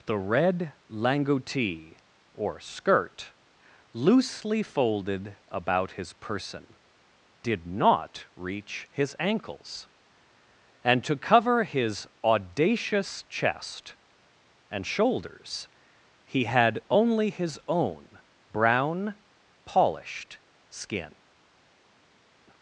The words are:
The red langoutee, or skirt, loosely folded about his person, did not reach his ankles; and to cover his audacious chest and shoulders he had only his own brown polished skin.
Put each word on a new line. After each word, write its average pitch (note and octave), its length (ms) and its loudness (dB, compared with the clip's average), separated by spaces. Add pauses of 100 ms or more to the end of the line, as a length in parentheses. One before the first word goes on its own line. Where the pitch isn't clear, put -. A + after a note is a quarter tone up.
The A2 120 -2
red D3+ 560 0 (160)
langoutee, A#2+ 1080 -2 (360)
or F2 260 -4
skirt, - 760 -2 (600)
loosely G#3+ 680 2
folded G2+ 720 -2 (140)
about F#2 420 -2
his - 220 -10
person, - 640 -10 (680)
did F#2+ 240 -2
not G2 580 0 (100)
reach F#2+ 540 -8
his C#3 300 -2
ankles; - 720 -6 (920)
and B2 200 4
to D3+ 120 0
cover A3+ 500 4
his A#2+ 420 -2 (160)
audacious D3 1040 2
chest - 680 -4 (760)
and G2 160 -6
shoulders - 840 -2 (560)
he C3 200 0
had A#2 440 4
only A3 400 4
his E3+ 380 -4
own G2+ 500 -2 (340)
brown C#3 600 2 (520)
polished - 760 0 (280)
skin. E2 460 -10 (1500)